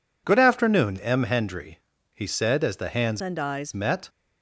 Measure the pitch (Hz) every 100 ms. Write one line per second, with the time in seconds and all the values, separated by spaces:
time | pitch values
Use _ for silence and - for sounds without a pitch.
0 | _ _ - 208 262 - 226 202 110 95
1 | 117 131 110 120 104 90 76 78 _ _
2 | _ _ 101 - 113 143 147 95 92 120
3 | 117 107 185 170 143 139 147 101 104 185
4 | - _ _ _